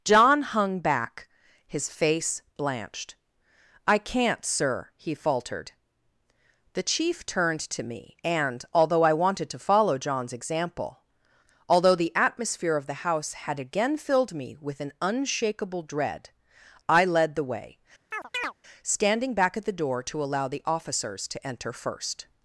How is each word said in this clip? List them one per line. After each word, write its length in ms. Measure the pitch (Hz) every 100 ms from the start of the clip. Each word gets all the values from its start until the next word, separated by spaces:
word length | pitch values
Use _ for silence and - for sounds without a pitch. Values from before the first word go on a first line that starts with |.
John 380 | - 214 240 294
hung 380 | 277 220 196 185
back, 500 | 160 135 117 - - _ _ _
his 220 | _ 151 -
face 540 | - 156 160 - - _ -
blanched. 580 | 143 123 101 - - - _ _ _ _ _ _ -
"I 120 | 208
can't, 440 | - 247 240 151
sir," 460 | - - 143 107 - _
he 160 | -
faltered. 600 | 147 156 127 - 92 - _ _ _ _ _ _ _ _ _ _
The 80 | -
chief 420 | - - 330 339
turned 360 | - - 170 156
to 240 | - -
me, 340 | 117 120 - _
and, 420 | 170 165 139 123 -
although 300 | 170 160 165
I 180 | 160 156
wanted 260 | 185 190 156
to 80 | 131
follow 400 | - 208 208 135
John's 340 | 147 135 123
example, 680 | 120 - 160 170 - 98 - _ _ _ _ _ _ -
although 300 | 175 185 180
the 180 | 165
atmosphere 600 | - 254 - 226 - 175 151
of 100 | 139
the 160 | 139
house 300 | 175 160 -
had 260 | - - 139
again 380 | 127 185 254 302
filled 360 | - 262 254
me 220 | 160 123
with 240 | 139 143 143
an 140 | 143 -
unshakable 840 | 180 240 277 - 214 214 196 180
dread, 460 | 156 147 131 78 - _ _ _ - - -
I 160 | 165
led 300 | 185 165 160
the 100 | 151
way, 340 | 131 110 - - _ - _ 427 453 494 311 - - -
standing 520 | - - 202 226 262
back 220 | 202 180 -
at 100 | 214
the 140 | 180
door 220 | 143 127
to 220 | 127 156
allow 240 | 139 139 135
the 160 | 135 -
officers 600 | 160 - 131 113 98 -
to 180 | 123 139
enter 260 | 120 117
first. 540 | - 127 - - - - _